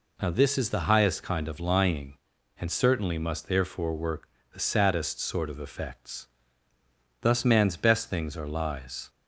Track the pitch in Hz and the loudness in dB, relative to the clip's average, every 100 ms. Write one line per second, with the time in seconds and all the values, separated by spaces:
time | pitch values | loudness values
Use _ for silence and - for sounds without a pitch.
0 | _ _ 92 87 135 - 113 98 80 107 | _ _ -2 2 2 2 -2 -2 4 4
1 | 101 - - 85 76 76 87 92 95 76 | 4 0 -4 -2 -2 -4 0 2 2 0
2 | 69 - _ _ _ _ 90 - 127 123 | -6 -16 _ _ _ _ -6 0 2 2
3 | 95 82 80 82 - 95 90 - 82 78 | 0 -2 -2 -4 -2 -2 0 -4 -4 -2
4 | 82 78 _ _ _ - - 107 101 87 | -4 -6 _ _ _ -8 -4 2 2 2
5 | 76 - - 90 76 71 73 - 73 - | -4 -8 -6 -4 -4 -6 -10 -8 -8 -10
6 | - - - _ _ _ _ _ _ _ | -16 -16 -16 _ _ _ _ _ _ _
7 | _ _ 117 120 123 113 101 87 113 110 | _ _ 2 2 4 6 4 2 2 2
8 | - 87 78 80 73 78 80 71 67 - | 0 -4 -4 -6 -6 -4 -4 -4 -10 -14
9 | - _ | -14 _